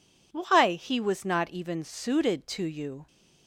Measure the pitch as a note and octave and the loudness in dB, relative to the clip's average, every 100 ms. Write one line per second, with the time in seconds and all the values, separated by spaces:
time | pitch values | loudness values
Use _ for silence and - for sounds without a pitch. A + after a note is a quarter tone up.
0 | _ _ _ D4+ F4+ F4+ A#3 F3 - B3+ | _ _ _ -10 4 6 6 2 -2 0
1 | G#3 F#3+ G3 F3 E3+ F3+ F3 E3 D3+ - | 0 -2 0 0 0 -6 -6 -6 -6 -8
2 | - C#4+ C#4+ D#3+ - - E3 D3+ D3 C3+ | 0 2 2 0 -4 -6 -4 -4 -8 -8
3 | D#3 _ _ _ | -16 _ _ _